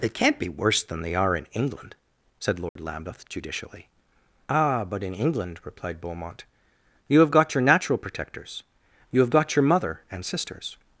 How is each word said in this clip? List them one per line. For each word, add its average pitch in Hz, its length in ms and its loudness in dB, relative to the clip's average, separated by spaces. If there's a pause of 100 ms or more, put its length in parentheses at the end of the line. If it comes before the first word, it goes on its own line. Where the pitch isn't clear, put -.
"They 113 80 -2
can't 269 300 2
be 87 100 -4
worse 87 320 2
than 82 220 -8
they 85 100 -4
are 92 220 2
in 76 180 -6
England," 120 400 -4 (460)
said 92 200 -2
Lord 87 200 -8
Lambeth 80 500 -10
judicially. - 580 -10 (640)
"Ah, 139 340 2
but 98 200 -4
in 92 100 -6
England," 98 500 -2
replied 82 380 -10
Beaumont, 85 420 -10 (640)
"you 143 120 6
have 160 100 8
got 156 240 4
your 139 80 2
natural 139 380 4
protectors. - 640 -12 (480)
You 123 80 4
have 123 100 4
got 151 260 2
your 147 60 6
mother 139 480 2
and 92 160 -10
sisters." - 500 -8 (240)